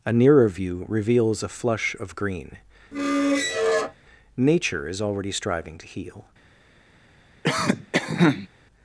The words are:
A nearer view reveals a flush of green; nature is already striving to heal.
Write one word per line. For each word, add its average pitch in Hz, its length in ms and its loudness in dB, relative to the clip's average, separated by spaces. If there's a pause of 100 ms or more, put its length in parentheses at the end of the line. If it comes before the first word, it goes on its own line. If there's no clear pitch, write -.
A 113 100 -2
nearer 123 360 8
view 90 380 -6
reveals 110 560 0
a 104 60 -8
flush - 500 -4
of 92 160 -12
green; 95 420 -8 (1800)
nature 123 500 0
is 95 140 -6
already 101 300 -4
striving 85 460 -6
to - 80 -18
heal. - 440 -14 (2500)